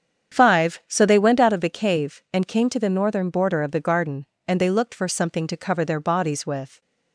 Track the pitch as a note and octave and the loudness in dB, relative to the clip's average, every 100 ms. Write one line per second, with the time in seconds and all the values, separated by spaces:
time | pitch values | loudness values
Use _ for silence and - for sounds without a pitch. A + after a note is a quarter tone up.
0 | _ _ _ - B3 E3+ E3+ - _ - | _ _ _ 4 4 4 0 -4 _ 2
1 | G#3 G#3 G#3 B3 A#3 G3 E3+ - G#3+ E3 | 4 6 4 4 2 2 -4 -2 -2 -2
2 | C#3+ - _ F#3 F#3 A3+ A#3+ B3 G#3 F#3 | -4 -8 _ -4 -2 0 0 0 -2 0
3 | G#3 G#3 F3+ F3+ F#3+ E3 D3 D#3 F3 E3+ | 0 -2 -2 -2 0 0 -2 -2 -2 -2
4 | E3 C#3 C#3+ _ - F3+ F#3 G3 A#3+ - | -2 -8 -12 _ -4 0 2 0 -2 -6
5 | F#3 - E3+ F3 D#3+ E3+ - F3 D#3+ D3+ | -6 -4 -4 -4 -6 -8 -6 -4 -2 -2
6 | D#3+ F3 E3 C#3+ - C#3 C3+ - _ _ | -2 -2 -2 -4 -6 -8 -10 -20 _ _
7 | _ | _